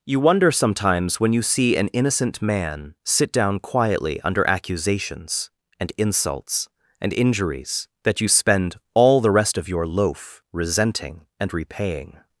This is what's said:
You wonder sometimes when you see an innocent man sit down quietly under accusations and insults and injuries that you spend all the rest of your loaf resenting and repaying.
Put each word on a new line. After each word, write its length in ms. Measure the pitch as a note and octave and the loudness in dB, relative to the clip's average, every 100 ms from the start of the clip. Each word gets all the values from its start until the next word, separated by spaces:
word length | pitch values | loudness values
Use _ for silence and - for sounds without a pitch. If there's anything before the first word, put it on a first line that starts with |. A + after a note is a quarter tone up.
You 160 | - C3+ | -2 2
wonder 320 | D3 F#3+ F3+ | 4 6 4
sometimes 680 | - A#2+ G2 G2+ F2+ F2+ - | 4 0 2 0 2 0 0
when 120 | A2+ | 0
you 120 | A#2 | 2
see 340 | A2 - B2 D#2+ | 0 0 2 2
an 100 | G2+ | 0
innocent 520 | A#2+ C#3 - A#2+ - | -2 -2 -2 -4 -4
man 540 | G#2+ G2+ E2 D2+ D2 _ | -4 -2 -4 -8 -14 _
sit 260 | - - D3 | -4 0 0
down 280 | B2 G2+ G2+ | 2 0 -2
quietly 600 | - B2+ A2+ F#2+ D2+ D2+ | -2 0 2 0 -2 -4
under 260 | F2+ F#2+ - | -2 0 2
accusations 1000 | F#2+ - F2 F#2+ G2+ - C#2+ E2 - - _ _ _ | 0 -2 -4 -2 -2 -4 -12 -8 -8 -8 _ _ _
and 120 | F2 | -8
insults 720 | - G#2+ G2 E2+ C#2 - - - _ _ _ | -2 0 0 -2 -4 -6 -6 -6 _ _ _
and 140 | G2+ | -4
injuries 760 | G#2 B2 G#2 F2+ C2+ - - - _ | 2 2 2 -2 -4 -8 -8 -8 _
that 160 | A2 G#2 | -2 0
you 80 | G#2+ | 2
spend 500 | - - G2 F2+ - _ | 4 4 2 2 -6 _
all 260 | A2+ B2 C3+ | 4 6 6
the 80 | A2 | 4
rest 300 | G2+ G#2 G#2+ | 4 2 -4
of 100 | E2+ | -4
your 160 | F2 | -4
loaf 560 | E2 F2+ G2 C#2+ - - _ | -2 0 0 -2 -16 -20 _
resenting 760 | E2+ E2+ F2 A2+ G#2+ C#2 D#2+ _ _ | -6 -2 0 0 -2 -10 -14 _ _
and 140 | G2 | -6
repaying. 640 | E2+ D#2+ - G2+ D2+ C#2 - _ _ | -6 -8 -6 -4 -4 -10 -20 _ _